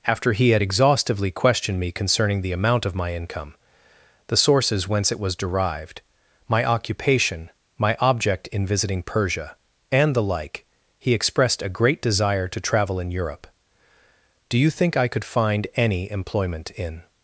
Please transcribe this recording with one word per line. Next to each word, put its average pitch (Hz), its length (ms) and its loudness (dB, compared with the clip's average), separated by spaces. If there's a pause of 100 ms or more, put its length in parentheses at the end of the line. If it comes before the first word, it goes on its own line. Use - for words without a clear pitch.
After 117 280 2
he 120 160 4
had 107 140 6
exhaustively 101 680 2
questioned 107 500 0
me 87 120 -2
concerning 101 500 0
the 92 120 -2
amount 110 320 0
of 90 100 -2
my 87 180 -4
income, 82 400 -8 (760)
the - 100 0
sources 117 500 2
whence 104 240 0
it - 80 -6
was 95 160 -2
derived, 87 640 -4 (460)
my 117 160 2
occupation, 113 880 0 (280)
my 110 220 0
object 117 480 0
in 101 180 -2
visiting 95 380 -2
Persia, 87 520 -2 (360)
and 139 240 2
the 113 80 2
like, 82 420 -6 (320)
he 123 160 0
expressed - 480 0
a 98 80 -4
great 117 320 2
desire 101 460 2
to - 140 -8
travel 95 380 0
in 87 120 -4
Europe. 85 360 -6 (1000)
"Do 123 100 0
you 147 120 4
think 170 260 0
I 127 140 2
could - 160 -4
find 107 500 0
any 101 340 0
employment 92 640 -4
in 85 320 -8 (200)